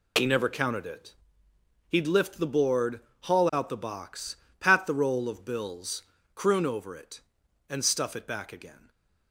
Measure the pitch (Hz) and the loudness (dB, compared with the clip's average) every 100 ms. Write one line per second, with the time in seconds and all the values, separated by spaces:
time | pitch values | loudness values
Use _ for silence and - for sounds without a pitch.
0 | _ - 127 131 120 - 131 110 87 78 | _ -2 2 2 0 -2 -4 -4 -8 -14
1 | - _ _ _ _ _ _ _ _ 170 | -18 _ _ _ _ _ _ _ _ -2
2 | 156 190 190 - 160 143 139 127 120 113 | 2 2 2 -4 0 2 2 2 0 -4
3 | _ _ - 185 170 147 127 120 110 101 | _ _ 2 4 4 2 -4 -8 -8 -10
4 | 90 - - - _ _ 185 185 - 143 | -12 -12 -12 -14 _ _ 6 6 6 0
5 | 139 127 120 101 101 120 101 87 92 - | 2 0 -2 -6 -6 -6 -6 -8 -10 -10
6 | _ _ _ - 196 196 156 110 95 82 | _ _ _ -2 2 2 0 -4 -8 -14
7 | - - _ _ _ _ _ 139 127 - | -16 -20 _ _ _ _ _ -2 0 0
8 | 127 113 - 110 95 92 87 73 76 _ | -2 -6 -8 -10 -10 -16 -18 -20 -20 _
9 | _ _ _ | _ _ _